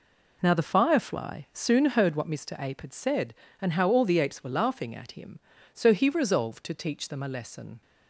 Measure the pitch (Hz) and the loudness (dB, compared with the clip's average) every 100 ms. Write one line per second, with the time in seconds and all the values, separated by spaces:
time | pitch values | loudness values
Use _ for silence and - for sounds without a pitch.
0 | _ _ _ _ 180 165 - 190 269 294 | _ _ _ _ 2 2 2 2 4 2
1 | - - - - - - - 240 294 240 | 2 -8 -8 -12 -14 -8 2 4 4 4
2 | 185 151 156 156 - 160 139 131 131 - | 2 2 -4 -6 -8 -8 -8 -8 -14 -6
3 | 262 285 117 - - _ 185 160 185 247 | -2 -2 -4 -8 -20 _ -2 0 4 4
4 | 220 170 143 - 127 135 233 - 120 113 | 4 2 2 -4 -6 -2 -2 -4 -8 -10
5 | 120 - - - _ _ - - 233 190 | -14 -16 -16 -18 _ _ -20 2 4 6
6 | 269 339 226 160 113 - - 160 160 143 | 2 2 2 2 0 -8 -10 -6 -6 -6
7 | - 139 135 127 113 - 107 110 _ _ | -8 -8 -6 -8 -10 -14 -14 -16 _ _